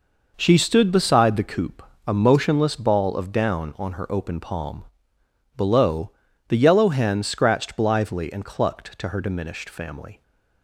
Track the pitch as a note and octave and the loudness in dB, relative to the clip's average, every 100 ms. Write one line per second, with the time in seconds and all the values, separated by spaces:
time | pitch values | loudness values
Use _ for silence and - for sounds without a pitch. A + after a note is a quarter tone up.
0 | _ _ _ - - F3 - A3+ G#3 F#3+ | _ _ _ -4 4 4 6 2 4 0
1 | - B2+ A#2 A2 G2+ - F2 - - _ | 4 4 4 2 -4 -4 -6 -8 -20 _
2 | - G2+ A2+ C#3+ - D3 D3+ - A2+ G#2 | -4 2 4 4 4 0 0 -2 0 2
3 | G2 - F#2+ A2 A2 E2+ D#2+ - F#2+ F2+ | 0 -4 -4 -2 0 -2 -6 -8 -8 -8
4 | - G2+ - E2+ - F2+ D2 - - _ | -6 -6 -4 -8 -6 -6 -6 -10 -16 _
5 | _ _ _ _ _ - G2 B2 A2+ D#2+ | _ _ _ _ _ -4 2 4 2 0
6 | A2 _ _ _ _ A#2 C#3+ G3 G#3+ C3+ | -8 _ _ _ _ 4 6 6 2 2
7 | A2 G2+ G2+ - A#2+ G#2+ - - G#2+ G#2+ | 0 0 -4 0 0 0 -4 -2 0 0
8 | G#2 F2 D#2+ G2+ G2 - G#2+ - - - | -2 -4 -6 -8 -10 -2 -4 -4 -20 -10
9 | F#2 G2 F#2+ F2+ D#2+ - - - E2 C#2+ | -8 -6 -4 -6 -8 -12 -14 -12 -12 -12
10 | - - _ _ _ _ | -16 -20 _ _ _ _